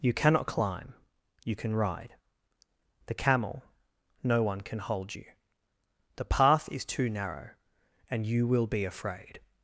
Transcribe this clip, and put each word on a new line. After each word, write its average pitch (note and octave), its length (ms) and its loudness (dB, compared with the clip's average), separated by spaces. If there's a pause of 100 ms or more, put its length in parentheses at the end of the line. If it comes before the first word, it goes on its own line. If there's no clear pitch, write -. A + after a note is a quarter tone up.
You A#2+ 120 2
cannot - 340 2
climb, F#2 480 -4 (500)
you A2 100 -2
can A2 200 -4
ride F#2 400 -2 (880)
the - 80 -6
camel, B2+ 500 0 (600)
no A#2 180 4
one G2+ 200 0
can A2 180 -8
hold G2 360 -4
you; - 120 -12 (920)
the - 80 -8
path D3 480 6
is C3+ 140 -8
too B2 240 0
narrow, G2 400 -6 (600)
and A2+ 160 -2
you A#2+ 220 2
will A#2+ 180 4
be G#2+ 200 -2
afraid.' - 540 -10 (240)